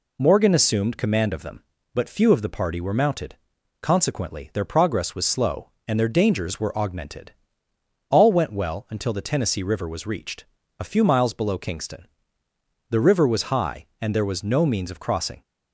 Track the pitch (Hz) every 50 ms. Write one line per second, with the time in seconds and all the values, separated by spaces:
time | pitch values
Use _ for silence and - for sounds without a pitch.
0 | _ _ _ - 131 151 185 208 208 208 180 143 - - 113 101 98 113 120 -
1 | - 107 107 110 110 104 82 76 76 80 55 - _ _ _ _ _ _ _ 120
2 | 120 - - - 214 240 175 117 104 104 - - 98 85 85 87 87 95 101 120
3 | 143 151 - - - - - _ _ _ _ _ _ _ _ _ - - 170 185
4 | - - - - 95 82 80 76 71 - _ 104 98 - - 156 175 170 123 95
5 | 85 - - 92 - - - 127 120 92 71 - - _ _ _ _ - 110 110
6 | 113 117 113 165 202 226 175 107 85 82 101 - 110 101 - 107 107 98 90 87
7 | 73 73 - - - - _ _ _ _ _ _ _ _ _ _ _ _ _ _
8 | _ _ 135 156 208 226 190 175 160 - 104 98 92 80 80 98 - _ 110 104
9 | - 120 101 101 - - - 143 120 - - 101 92 95 110 90 92 82 80 80
10 | - 104 107 - - - - - - _ _ _ _ _ _ _ 104 - - 214
11 | 226 180 139 127 127 120 104 - 110 104 95 87 - - 85 78 - - - 90
12 | 90 _ _ _ _ _ _ _ _ _ _ _ _ _ _ _ _ _ 117 113
13 | 117 170 202 180 156 123 113 104 - - 135 127 98 73 - 69 - _ _ _
14 | 113 107 101 110 104 98 95 85 98 101 120 143 170 147 117 95 90 - 92 -
15 | - - 107 90 - - - - _ _ _ _ _ _